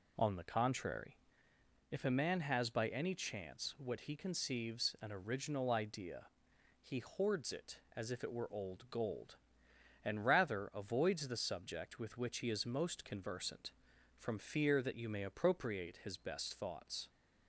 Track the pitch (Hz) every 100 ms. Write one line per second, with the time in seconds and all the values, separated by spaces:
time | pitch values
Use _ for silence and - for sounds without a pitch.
0 | _ - 110 92 - 113 127 127 90 57
1 | - - _ _ _ _ _ _ _ 139
2 | 139 127 160 185 143 123 120 117 110 117
3 | 175 185 - 104 78 64 - - 127 113
4 | - 147 190 170 - 123 113 113 - -
5 | 110 98 98 135 147 143 127 117 110 110
6 | 90 65 - _ _ - - _ - 131
7 | - - 202 190 123 85 - - - -
8 | 113 123 - 117 117 107 95 92 - 117
9 | 110 69 - - _ _ - - - -
10 | - 107 110 160 175 104 101 107 104 117
11 | 175 180 139 117 - 92 87 82 90 -
12 | 110 117 120 - 120 104 120 127 170 -
13 | - 104 98 92 - - - - - -
14 | - - - 107 - 156 147 143 123 -
15 | 113 104 98 - 175 180 123 98 87 -
16 | 104 90 - 73 - - 101 78 - -
17 | - _ _ _